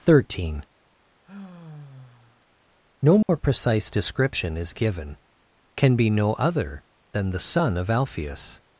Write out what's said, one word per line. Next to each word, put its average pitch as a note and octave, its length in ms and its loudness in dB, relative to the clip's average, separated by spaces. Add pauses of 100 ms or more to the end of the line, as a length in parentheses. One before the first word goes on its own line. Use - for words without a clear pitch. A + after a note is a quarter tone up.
Thirteen, F2+ 600 2 (2250)
no D#3+ 160 6
more F#3+ 200 2
precise A#2+ 520 0
description G2+ 680 -2
is E2+ 160 -6
given, E2+ 420 -4 (640)
can B2+ 180 4
be A#2 140 2
no G#2 240 2
other A2 500 -4 (300)
than G2 160 -2
the F2+ 100 -4
son C#3+ 380 2
of F2+ 120 -2
Alpheus. E2+ 720 -4 (180)